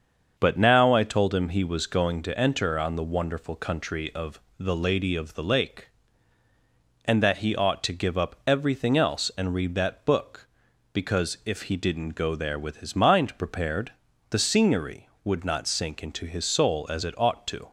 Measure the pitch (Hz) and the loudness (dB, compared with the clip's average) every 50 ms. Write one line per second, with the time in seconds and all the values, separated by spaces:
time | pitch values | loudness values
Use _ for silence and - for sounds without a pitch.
0 | _ _ _ _ _ _ _ _ 98 87 82 87 104 117 123 127 123 127 123 110 | _ _ _ _ _ _ _ _ 2 2 4 6 6 8 8 8 8 6 6 4
1 | 107 107 - 104 101 95 98 92 90 85 87 98 92 82 85 80 - - - 92 | 2 2 2 2 2 2 2 0 0 0 0 0 0 0 -2 -4 -4 -2 0 0
2 | 87 87 85 82 80 90 - - 127 139 135 - 104 82 80 78 78 82 82 80 | 2 2 0 -2 -4 -4 -2 0 0 0 0 0 -2 0 0 0 -2 -2 -2 -4
3 | 80 82 85 87 85 82 82 80 - - 80 - - - 85 78 - - - 80 | -4 -2 -2 -2 -2 -2 -6 -8 -8 -10 -10 -8 -6 -6 -6 -6 -6 -6 -6 -6
4 | 78 - - 82 82 78 71 - _ _ _ _ 92 92 90 82 85 92 98 98 | -6 -6 -8 -8 -8 -8 -12 -16 _ _ _ _ -2 -2 -2 0 2 0 0 0
5 | 98 92 87 82 78 78 - - 78 90 123 135 92 - - - - _ _ _ | 0 -2 -2 -2 -4 -8 -10 -8 -2 0 0 0 0 -4 -8 -20 -20 _ _ _
6 | _ _ _ _ _ _ _ _ _ _ _ _ _ _ _ _ _ _ _ _ | _ _ _ _ _ _ _ _ _ _ _ _ _ _ _ _ _ _ _ _
7 | _ - 117 110 104 101 95 - 107 107 101 - 98 98 80 - - - 90 87 | _ 2 2 4 4 4 2 2 -2 -2 0 2 0 0 0 -2 -6 -8 -4 -2
8 | - 92 85 90 87 - - _ _ 131 139 139 143 143 131 - - 120 131 151 | -2 0 0 0 -2 -2 -4 _ _ 0 0 2 0 -2 -2 0 0 2 2 4
9 | 147 82 73 - - - - - 95 92 90 92 92 87 87 95 92 95 - _ | 2 2 0 -4 -6 -6 -4 -4 -2 -2 0 0 -2 -2 0 0 -2 -2 -4 _
10 | _ - - - - - - - - _ _ _ _ _ _ _ _ _ _ 101 | _ 2 2 2 0 -6 -20 -20 -20 _ _ _ _ _ _ _ _ _ _ -4
11 | 92 - 104 92 87 82 - - _ 110 101 - - - 101 87 - 95 82 82 | -2 2 0 0 0 0 -4 -8 _ -6 -6 -6 -4 -4 -4 0 0 -2 -2 0
12 | 80 80 78 - 82 80 80 76 78 76 73 73 76 78 - - - - - 95 | -6 -6 -4 -2 -2 -2 -2 -2 -4 -4 -4 -4 -6 -8 -10 -10 -14 -6 0 4
13 | 107 143 190 190 139 104 - _ 90 - - 92 85 78 78 90 127 - - _ | 4 6 6 4 2 -2 -4 _ -8 -6 -4 -4 -4 -2 -2 -4 -6 -8 -12 _
14 | _ _ _ _ _ _ - 107 - - - 214 226 196 131 87 76 67 - - | _ _ _ _ _ _ -2 -2 0 2 4 4 4 4 2 0 -2 -6 -12 -14
15 | - _ _ _ _ 101 98 82 82 90 80 67 57 - - - 87 80 76 - | -18 _ _ _ _ -2 -2 -2 -2 -4 -4 -2 -4 -4 -4 -4 -4 -6 -6 -8
16 | 82 78 - - 87 85 82 87 - - - - 156 113 80 76 - - 82 80 | -10 -10 -8 -8 -10 -8 -6 -6 -4 -2 2 2 2 2 2 -2 -4 -6 -6 -4
17 | 82 85 - - 117 120 - - _ - - - - - | -4 -6 -2 0 0 0 0 -2 _ -10 -10 -10 -12 -14